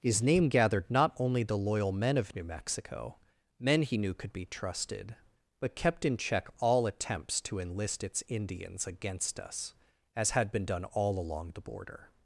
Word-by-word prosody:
His 115 -3 +4
name 160 +4 +6
gathered 110 -7 +4
not 140 +6 +5
only 125 -1 +2
the 105 -1 -1
loyal 100 -1 +1
men 120 +8 +2
of 105 -6 -1
New 90 - -6
Mexico, 85 -1 -6 0.4
men 145 +6 +5
he 125 -5 -1
knew 100 -3 -1
could 100 - -11
be 95 -2 -8
trusted, - - -6 0.4
but - - -4
kept 170 0 +1
in 135 -6 +2
check - - -1
all 120 0 +5
attempts 100 -1 -2
to - - -5
enlist 95 +5 -4
its 95 - -2
Indians 100 -4 -5
against 95 0 -3
us - - -7 0.4
as 110 -3 +3
had 115 -5 +2
been 110 -5 -1
done 95 -1 -3
all 100 -1 0
along 80 -1 -6
the - - -13
border. - - -13
105 Hz, 180 wpm, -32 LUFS, 95-125 Hz, 0.4 s, name